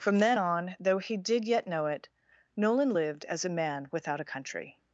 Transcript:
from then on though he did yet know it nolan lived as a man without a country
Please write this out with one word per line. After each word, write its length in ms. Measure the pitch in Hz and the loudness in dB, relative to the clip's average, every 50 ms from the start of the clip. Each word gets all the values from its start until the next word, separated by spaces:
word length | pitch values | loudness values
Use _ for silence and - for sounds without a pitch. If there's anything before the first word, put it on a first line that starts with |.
from 160 | - 208 202 | 2 4 4
then 220 | 202 208 226 247 | 6 4 4 4
on 400 | 220 185 175 170 170 175 180 185 _ | 2 2 2 0 0 -2 -6 -10 _
though 200 | 185 190 190 190 | 2 2 2 2
he 180 | 185 - 226 | 0 -4 -6
did 280 | 202 180 - 233 240 214 | -4 0 0 0 0 2
yet 220 | 226 233 233 - | 2 0 0 0
know 200 | - 170 160 151 | 0 -2 -2 0
it 220 | 151 147 - - - _ _ _ _ _ _ _ _ _ | -2 -2 -4 -8 -16 _ _ _ _ _ _ _ _ _
nolan 380 | 208 208 220 233 262 285 269 | 0 2 2 4 4 2 2
lived 320 | 214 170 156 151 147 151 - - | 2 2 0 0 -2 -6 -6 -6
as 160 | - 160 - | -6 -4 -2
a 40 | 185 | -2
man 380 | 175 165 160 151 143 139 139 139 - | 0 0 0 0 -2 -4 -6 -6 -6
without 260 | 165 - 156 143 151 | -6 -2 -2 -4 -4
a 60 | 151 | -4
country 560 | - - 139 139 - - 82 - - - _ _ _ | -8 -8 -10 -10 -8 -8 -8 -10 -10 -16 _ _ _